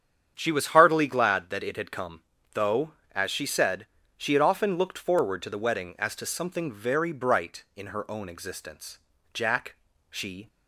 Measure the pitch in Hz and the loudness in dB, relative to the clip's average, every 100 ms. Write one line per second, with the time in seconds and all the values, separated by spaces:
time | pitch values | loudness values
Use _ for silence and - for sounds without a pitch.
0 | _ _ _ - 165 147 - 160 165 156 | _ _ _ -4 -2 0 6 8 8 6
1 | 143 123 113 95 85 98 98 98 101 - | 2 2 4 2 -2 -6 -6 -8 -8 -8
2 | 87 82 _ _ _ - 104 113 156 _ | -10 -12 _ _ _ -2 2 2 0 _
3 | _ 98 98 - 139 - 117 92 - _ | _ -4 -2 -2 -4 0 0 0 -10 _
4 | _ _ - 143 151 190 208 175 180 - | _ _ 0 4 4 2 0 0 -2 -4
5 | - 180 110 92 107 104 113 104 90 85 | 0 2 2 -2 -6 -2 -2 -2 -6 -6
6 | 104 - 113 - 175 175 165 104 113 147 | -6 -4 -8 -4 -4 -4 -6 -4 -2 0
7 | 170 139 127 107 85 - _ - 98 104 | -2 -2 2 2 2 -14 _ -16 -8 -8
8 | 101 107 92 87 95 85 - 73 - - | -6 -8 -8 -10 -12 -12 -14 -16 -18 -18
9 | _ _ _ 110 113 123 - - _ _ | _ _ _ -4 0 0 -4 -20 _ _
10 | _ - 104 92 110 _ | _ -10 -10 -12 -16 _